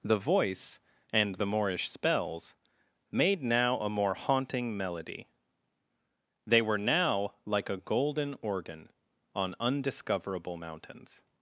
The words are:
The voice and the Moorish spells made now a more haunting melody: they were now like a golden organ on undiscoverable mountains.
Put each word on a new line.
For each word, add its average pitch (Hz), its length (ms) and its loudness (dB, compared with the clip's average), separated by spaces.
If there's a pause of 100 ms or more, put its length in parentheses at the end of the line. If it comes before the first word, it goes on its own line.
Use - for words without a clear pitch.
The 107 140 4
voice 110 600 0 (340)
and 104 220 4
the 101 100 0
Moorish 101 460 0
spells 87 640 -2 (580)
made 165 300 2
now 123 380 2
a 107 100 0
more 101 240 2
haunting 127 600 0
melody: 90 540 -6 (1160)
they 117 160 6
were 107 160 2
now 113 560 0 (100)
like 104 240 0
a 101 80 -2
golden 143 680 -2
organ 87 500 -6 (440)
on 95 240 0
undiscoverable 104 1000 -2
mountains. 82 680 -12 (180)